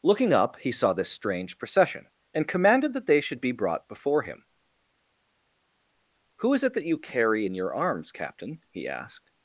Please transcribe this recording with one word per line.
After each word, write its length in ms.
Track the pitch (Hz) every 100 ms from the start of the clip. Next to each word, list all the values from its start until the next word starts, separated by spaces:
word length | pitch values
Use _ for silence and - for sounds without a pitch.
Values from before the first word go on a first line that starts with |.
Looking 300 | 165 208 240
up 240 | 120 107 -
he 140 | 131
saw 220 | 117 107
this 180 | 90 90
strange 480 | - 107 90 92 -
procession 480 | - - 175 - _ _ _
and 140 | 156 156
commanded 460 | 185 190 254 294
that 120 | 254
they 160 | 180 147
should 200 | - 131
be 100 | 127
brought 360 | 117 95 80 _
before 360 | 104 143 147
him. 220 | 101 64 _ _ _ _ _ _ _ _ _ _ _ _ _ _ _ _ _ _ _ _
"Who 160 | 233
is 100 | 277
it 120 | 262
that 100 | 254
you 120 | 160 156
carry 480 | - 127 113 110
in 120 | 101
your 180 | 92 92
arms, 380 | 110 175 98 78
captain?" 520 | - 71 - 101 160 _
he 180 | 92 64
asked. 440 | 64 65 - _ _